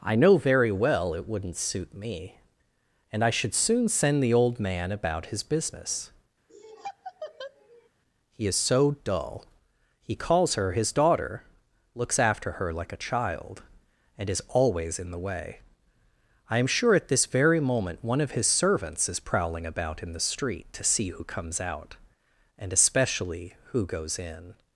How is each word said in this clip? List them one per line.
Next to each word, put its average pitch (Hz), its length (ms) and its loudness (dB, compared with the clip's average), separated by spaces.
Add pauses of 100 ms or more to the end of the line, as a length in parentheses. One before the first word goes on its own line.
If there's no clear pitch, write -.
I 107 120 2
know 175 220 8
very 131 340 4
well 95 420 2
it 85 140 -6
wouldn't 98 300 -6
suit - 360 -6
me, 98 480 -12 (680)
and 110 120 0
I 117 60 6
should 117 240 0
soon 233 340 2
send 147 360 4
the 117 100 4
old 120 260 4
man 92 320 -2
about 82 360 -4
his 104 160 -6
business. - 680 -6 (2250)
He 113 160 -6
is 92 80 0
so 143 480 2
dull; 82 440 -6 (580)
he 117 100 -6
calls 175 400 2
her 95 180 0
his 110 200 0
daughter; 143 500 0 (540)
looks 120 240 -2
after 107 320 2
her 87 200 -4
like 82 200 -8
a - 120 -12
child; 101 600 -6 (520)
and 101 140 -4
is 92 160 -2
always 90 540 0
in 90 100 -8
the 87 80 -8
way. 87 400 -8 (920)
I 113 100 2
am 123 100 4
sure 233 260 4
at 165 140 2
this - 180 2
very 156 320 4
moment 120 420 0
one 120 200 0
of 147 100 0
his 117 160 -2
servants 131 600 0
is 87 100 -6
prowling 82 480 -2
about 82 380 -6
in 85 80 -8
the 82 80 -8
street - 520 -4
to - 120 -12
see - 240 0
who 85 160 -10
comes 82 360 -8
out, 85 360 -8 (600)
and 95 160 -8
especially 90 840 0 (180)
who 110 140 0
goes 80 340 -8
in." 87 340 -12 (220)